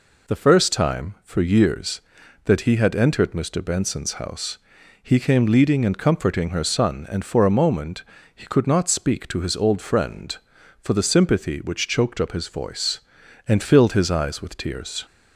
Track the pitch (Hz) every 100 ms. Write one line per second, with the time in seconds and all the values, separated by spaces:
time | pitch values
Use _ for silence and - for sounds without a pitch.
0 | _ _ _ 104 139 180 - - 78 64
1 | 78 - _ - 87 107 95 - - -
2 | _ _ - _ - 98 - 113 107 -
3 | 127 - 92 85 78 - - 90 95 -
4 | - - - - - - _ _ - _
5 | - 123 - 131 113 120 143 143 113 95
6 | 147 160 98 87 85 87 76 - 104 67
7 | 78 98 - 123 98 107 165 90 76 87
8 | - - _ _ - 139 131 165 175 -
9 | - 113 - 90 87 - 107 101 - 117
10 | 67 55 - - _ _ - _ - 101
11 | - 170 180 98 - 73 82 87 - -
12 | 120 - 82 92 - - 55 - - -
13 | _ _ - - - 104 - 143 117 -
14 | 87 85 73 - 87 - 78 65 - -
15 | - _ _